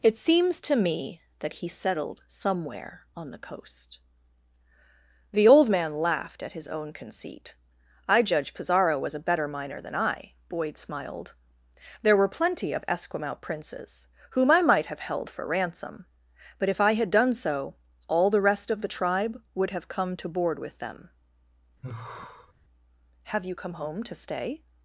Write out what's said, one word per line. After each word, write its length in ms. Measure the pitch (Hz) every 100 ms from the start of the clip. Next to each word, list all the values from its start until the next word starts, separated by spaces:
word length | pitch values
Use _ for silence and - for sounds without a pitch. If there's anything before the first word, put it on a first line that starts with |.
It 140 | 226 220
seems 420 | - 339 359 349
to 140 | -
me 460 | 269 180 160 135 170 _ _
that 140 | 151
he 140 | - 170
settled 560 | - 190 170 - - _
somewhere 760 | - 196 180 156 104 - - _ -
on 140 | 151
the 140 | -
Coast." 540 | - - - - - - _ _ _ _ _ _ _ _ _ _ _ _ _
The 160 | 208 214
old 220 | 294 247
man 220 | 190 160
laughed 520 | 151 170 156 - -
at 80 | -
his 160 | 165 156
own 260 | 156 151
conceit. 640 | 160 117 - - - - - _ _ _ _ -
"I 140 | 214
judge 320 | 214 160 139
Pizarro 460 | - 147 180 180 147
was 160 | 143 147
a 100 | 170
better 220 | 170 147
miner 340 | 143 139 -
than 140 | - 160
I," 400 | 165 - - _ _
Boyd 300 | 165 156 151
smiled. 560 | - 147 139 - - - _ _ _ _ - -
"There 120 | 214 202
were 120 | 196
plenty 460 | - 339 359 170
of 100 | - -
Esquimau 460 | 175 - 156 147 -
princes 720 | - 156 - - - - - _ -
whom 200 | 254 262
I 100 | 339
might 240 | 330 185 -
have 140 | 151
held 320 | - 147 -
for 160 | - -
ransom, 580 | 175 175 - - - - _ _ _ - _
but 100 | 196
if 100 | 190
I 140 | 208
had 160 | 220 208
done 240 | 208 254
so, 400 | 226 165 143 151 - _ _ -
all 240 | 165 196
the 120 | 208
rest 280 | 202 202 -
of 120 | 214
the 120 | 202
tribe 480 | - 180 185 226 220 _ 190
would 160 | 190
have 160 | 190 -
come 280 | - 185 180
to 100 | 175
board 320 | 175 175 151
with 180 | - _
them." 320 | 117 - - _ _ _ _ _ _ _ 127 113 117 - - - - _ _ _ _ _ _ _ -
"Have 100 | 214
you 120 | 185 175
come 180 | 180
home 300 | 170 151 165
to 100 | 247
stay?" 480 | 165 - 135 127 311 _ _